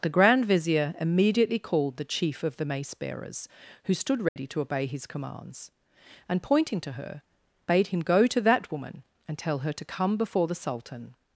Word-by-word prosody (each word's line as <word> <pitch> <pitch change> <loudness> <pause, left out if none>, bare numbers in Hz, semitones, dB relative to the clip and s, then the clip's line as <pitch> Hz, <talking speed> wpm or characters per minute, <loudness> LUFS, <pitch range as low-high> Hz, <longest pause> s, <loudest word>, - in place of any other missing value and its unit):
The 165 - 0
grand 210 - +7
vizier 165 -5 +2
immediately 210 +7 +3
called 145 -9 -1
the 150 - -6
chief 150 +1 -2
of 155 -6 -3
the 155 - -3
mace 140 -1 -5
bearers 65 -3 -8 0.4
who 190 - +2
stood 270 +3 -1
ready 135 -5 -3
to 150 +2 -3
obey 135 -1 -3
his 135 0 -8
commands; 140 0 -11 0.6
and 180 +1 -1
pointing 280 - +2
to 140 - -9
her, 140 +2 -11 0.5
bade 185 +3 +4
him 190 -3 -2
go 175 +6 +5
to 245 0 +1
that 230 -2 +4
woman, 150 +1 -9 0.2
and 155 -2 -7
tell 150 -2 -3
her 150 +3 -3
to 155 - -11
come 185 +6 -1
before 200 -6 0
the 175 - -4
sultan. 120 -5 -9
165 Hz, 190 wpm, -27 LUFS, 140-195 Hz, 0.6 s, grand